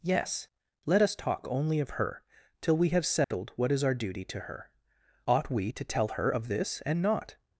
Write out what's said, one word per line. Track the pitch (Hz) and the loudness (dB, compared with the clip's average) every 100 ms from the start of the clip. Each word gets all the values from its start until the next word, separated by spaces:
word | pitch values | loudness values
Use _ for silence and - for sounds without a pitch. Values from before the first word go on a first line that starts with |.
"Yes: | 170 180 - - - _ _ _ - | 0 0 0 -8 -10 _ _ _ 0
let | 196 | 4
us | 202 | 4
talk | - - 104 - | 2 -4 -4 -2
only | 131 156 156 | -2 0 0
of | 139 | -2
her, | - 98 - _ - _ _ | -2 -2 -4 _ -20 _ _
till | - | 0
we | 160 170 | 2 4
have | 175 | 2
settled | - - 143 98 107 | 2 0 0 -2 -4
what | - 123 | -2 0
is | 139 | 2
our | 139 | 2
duty | 123 107 90 | 0 -2 -4
to | 92 98 | -8 -8
her. | - 55 - _ _ _ _ _ - | -8 -12 -14 _ _ _ _ _ 2
Ought | 127 - | 2 4
we | 123 98 | 0 0
to | - | -4
tell | - - 107 | -4 0 0
her | - 107 | 2 0
of | 123 117 | 0 -2
this | 104 - - | -2 -2 -4
and | - 165 | -2 0
not?" | 196 220 - - _ | 0 0 -4 -20 _